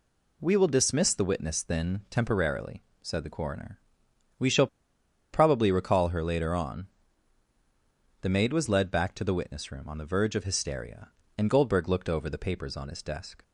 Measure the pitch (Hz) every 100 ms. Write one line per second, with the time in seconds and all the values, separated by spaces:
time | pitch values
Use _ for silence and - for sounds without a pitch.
0 | _ _ _ _ 151 202 185 131 - 131
1 | 196 - 92 - 80 - - 82 85 95
2 | - - 117 104 78 62 - - _ _
3 | - 87 80 - 76 - 50 - _ _
4 | _ _ _ _ 131 135 135 _ _ _
5 | _ _ _ - 156 127 107 92 - 98
6 | 87 87 82 85 80 87 71 67 95 _
7 | _ _ _ _ _ _ _ _ _ _
8 | _ _ 95 95 117 160 131 98 92 85
9 | 90 - 98 90 - 71 - 69 73 78
10 | 76 92 107 107 92 90 - 65 58 50
11 | - _ _ - 107 135 127 95 82 90
12 | - 80 76 - - 90 69 69 69 82
13 | - 73 - - _